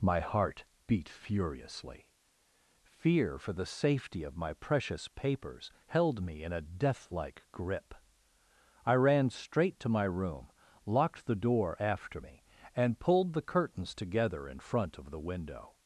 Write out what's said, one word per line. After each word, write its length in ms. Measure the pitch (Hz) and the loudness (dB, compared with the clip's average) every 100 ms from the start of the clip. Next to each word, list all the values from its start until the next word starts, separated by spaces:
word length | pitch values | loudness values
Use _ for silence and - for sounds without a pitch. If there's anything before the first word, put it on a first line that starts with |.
My 160 | 90 87 | 4 2
heart 460 | - 104 87 - - _ - | 0 0 0 -2 -20 _ -2
beat 200 | 107 - | -2 -2
furiously. 1040 | - - 104 85 65 58 - 127 - _ _ _ _ _ _ _ _ | -16 -4 -2 0 -4 -12 -14 -14 -16 _ _ _ _ _ _ _ _
Fear 540 | _ _ 160 170 95 71 | _ _ 4 4 2 -2
for 160 | - | -6
the 140 | 87 90 | -4 -6
safety 560 | - 147 139 - 92 | 0 2 2 -2 -8
of 120 | 73 | -6
my 160 | 80 80 | -4 -6
precious 540 | 78 - 147 - 85 - | -6 0 0 0 -8 -8
papers 640 | - 135 135 73 62 - _ _ | -4 -4 -2 -6 -14 -18 _ _
held 360 | 160 170 113 | 2 2 0
me 200 | 90 76 | -6 -6
in 80 | 80 | -4
a 80 | 87 | -6
death 520 | 78 90 139 - - | -6 0 0 0 -6
like 320 | 87 71 - _ | -6 -6 -10 _
grip. 420 | - 90 92 _ - _ _ _ _ _ _ _ _ | -8 -4 -4 _ -20 _ _ _ _ _ _ _ _
I 120 | - | 2
ran 340 | 127 135 143 131 | 6 6 6 4
straight 500 | - - 156 180 - | 0 -2 2 2 0
to 80 | 117 | 0
my 160 | 110 | 2
room, 440 | 101 90 92 69 65 _ _ - - | 2 2 -2 -4 -12 _ _ -14 0
locked 400 | 117 160 - - | 2 2 -2 -2
the 80 | |
door 420 | 104 117 120 90 - | 0 2 2 2 0
after 400 | 104 98 - - | -2 -2 -6 -12
me, 240 | - - _ - - | -14 -20 _ -20 -8
and 240 | - 123 113 | 0 2 2
pulled 340 | - 185 185 | 4 4 4
the 80 | 156 | -2
curtains 540 | - 180 165 - 87 | 0 0 0 -4 -8
together 520 | - 92 107 113 76 69 | -8 -2 2 2 -2 -8
in 120 | 67 | -12
front 400 | - 123 92 - | -4 -2 -2 -6
of 100 | 67 | -12
the 100 | 78 | -8
window. 540 | 80 90 76 62 - _ | -4 -4 -6 -10 -16 _